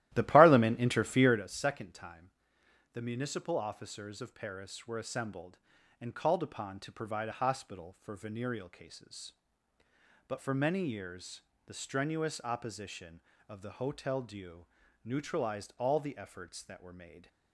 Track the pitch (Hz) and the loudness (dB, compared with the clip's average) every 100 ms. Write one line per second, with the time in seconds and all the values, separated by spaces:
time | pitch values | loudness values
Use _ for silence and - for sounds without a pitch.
0 | _ - 110 139 165 131 113 117 120 117 | _ -2 8 12 12 12 8 2 2 2
1 | 107 127 131 113 92 - 139 - 98 - | 2 6 6 6 0 -4 -4 -4 -16 -14
2 | 90 82 90 _ _ _ _ _ _ 120 | -16 -16 -20 _ _ _ _ _ _ -8
3 | 120 120 143 170 - 165 107 - 107 - | -6 -4 -4 -4 -2 -2 -2 -6 -12 -12
4 | 104 101 120 - 107 95 98 - - 113 | -12 -10 -12 -10 -10 -8 -12 -14 -8 -8
5 | 107 127 110 90 90 - _ _ _ _ | -4 -6 -6 -8 -16 -20 _ _ _ _
6 | 120 - 151 180 143 - 101 98 - - | -12 0 2 2 0 -6 -10 -10 -16 -12
7 | 110 107 110 - 127 131 - 95 85 - | -6 -4 -6 0 0 0 -8 -14 -14 -16
8 | - 101 107 110 123 113 90 - 80 - | -14 -12 -8 -6 -4 -6 -10 -18 -20 -20
9 | - - - _ _ _ _ _ _ _ | -18 -16 -18 _ _ _ _ _ _ _
10 | _ _ _ 131 - 135 147 190 165 107 | _ _ _ -6 -2 0 2 0 -2 -4
11 | 92 90 - - _ _ - - - 135 | -8 -10 -14 -16 _ _ -18 -14 -6 -2
12 | 147 160 156 - 120 117 117 98 98 - | -2 -2 -4 -4 -6 -6 -6 -10 -12 -12
13 | 87 85 _ _ - 101 101 - 131 143 | -16 -20 _ _ -18 -14 -14 -6 -6 -4
14 | 143 135 117 104 90 85 85 _ _ _ | -4 -4 -6 -12 -14 -16 -20 _ _ _
15 | 110 135 147 175 113 104 98 - 123 151 | -6 -6 -2 -2 -2 -4 -10 -4 0 0
16 | 143 104 98 - 87 - - 95 90 90 | -2 -10 -14 -14 -14 -14 -16 -18 -16 -18
17 | 85 80 87 _ _ | -18 -20 -20 _ _